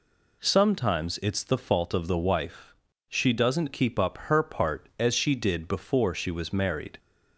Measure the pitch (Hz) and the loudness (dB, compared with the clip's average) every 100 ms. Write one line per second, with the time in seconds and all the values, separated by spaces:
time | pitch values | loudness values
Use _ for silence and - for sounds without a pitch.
0 | _ _ _ _ - 196 208 196 117 82 | _ _ _ _ 2 4 4 4 0 0
1 | 85 - 104 92 - 127 - 92 87 92 | -2 -2 -4 -4 -2 -2 2 0 0 -2
2 | 85 87 90 87 73 - - _ _ _ | 0 0 2 0 -2 -12 -20 _ _ _
3 | _ - 131 113 120 143 160 - 123 - | _ -2 0 2 0 0 -6 -2 0 2
4 | 92 - - 156 156 - 80 76 - - | -2 -2 0 0 0 -2 -2 -2 -10 -2
5 | 120 123 - 131 110 87 80 95 - 131 | 0 0 0 0 0 -2 -2 -6 0 2
6 | 104 82 - 85 85 98 95 78 - - | 2 -2 -4 -4 -2 0 0 -2 -8 -16
7 | _ _ _ | _ _ _